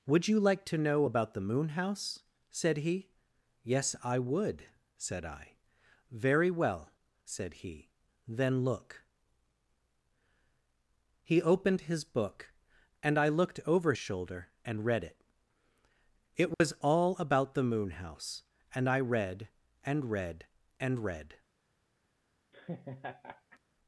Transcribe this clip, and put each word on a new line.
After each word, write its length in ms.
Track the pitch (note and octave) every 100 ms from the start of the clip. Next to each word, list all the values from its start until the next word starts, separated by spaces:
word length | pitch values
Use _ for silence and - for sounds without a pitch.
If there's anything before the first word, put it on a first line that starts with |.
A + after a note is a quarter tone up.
| -
"Would 200 | E3 F3+
you 120 | G#3+
like 260 | G3 F#3+
to 140 | - D#3+
know 260 | D3+ D3
about 320 | C#3 A#2 A2
the 60 | G#2
moon 280 | G2 B2 D#3
house?" 540 | D3+ F#3 G3+ - - _ _ _
said 280 | - E3+ D3+
he." 300 | D#3 F#3 - _ _ _ _ _
Yes; 320 | A2+ C3 C3+ -
I 160 | B2 B2
would," 480 | B2+ D#3 G3+ D#2+ - _ _ _
said 280 | - F2+
I." 320 | D#2+ C#2+ - _ _ _ _ _ _
Very 400 | A#2 C3 D3 F3+
well," 420 | E3+ C#3 E2+ - _ _ _
said 300 | - - F#2 -
he," 260 | F#2+ D2+ - _ _ _ -
then 360 | A2+ C3 C3
look!" 400 | B2+ A2+ - - _ _ _ _ _ _ _ _ _ _ _ _ _ _ _ _ _ _ _ _ _ _
He 200 | - E3
opened 380 | E3 F#3 G3 F#3+
his 240 | D3 E3
book, 480 | - B2 G2+ - - _ _ _ _ _
and 160 | D3+ D3+
I 80 | D3+
looked 320 | D#3 F3+ - -
over 280 | F3 E3 A#2+
shoulder 520 | - F#2+ F2+ F2+ - _
and 200 | - G#2+
read 200 | A2 A#2
it. 180 | E2+ _ _ _ _ _ _ _ _ _ _ _ _ -
It 140 | E3+
was 220 | D#3+ D#3 -
all 340 | C#3+ D#3+ F3 F#3
about 360 | D#3 C3+ C3+
the 100 | D3
moon 280 | B2 A2+ G2+
house, 500 | E2+ F2 D2 - - _ _ _
and 160 | C3 C3
I 80 | C3
read, 520 | B2 A#2 G2 F#2+ G#2+ _ _ _
and 220 | - D3+ B2+
read, 420 | G#2 F2+ E2 - _ _ _
and 180 | C3 B2+
read. 380 | G#2 D#2+ D2+ - _ _ _ _ _ _ _ _ _ _ _ - - E3 - C3 C3+ B2+ B2+ - _ - _ _